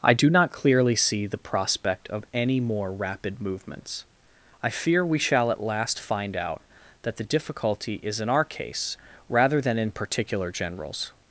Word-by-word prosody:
I 120 - +9
do 130 +5 +6
not 175 0 +6
clearly 130 -4 +4
see 105 -1 +3
the - - -5
prospect 95 -1 -1
of 105 0 -6
any 125 +2 +2
more 105 -6 -2
rapid 95 0 -5
movements. 95 -2 -7 0.6
I - - +2
fear 175 +2 +2
we 160 -2 +1
shall 120 -4 +4
at - - -3
last 110 +1 -1
find 100 -3 -4
out 90 - -4 0.4
that - - -4
the 115 - -5
difficulty 110 -7 -2
is 105 +1 -3
in 110 +1 -3
our 150 +5 +4
case - - -5 0.3
rather 135 +5 +5
than 120 -4 0
in 110 -1 -1
particular 100 -4 -3
generals. 90 -2 -5
110 Hz, 170 wpm, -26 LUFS, 100-130 Hz, 0.6 s, I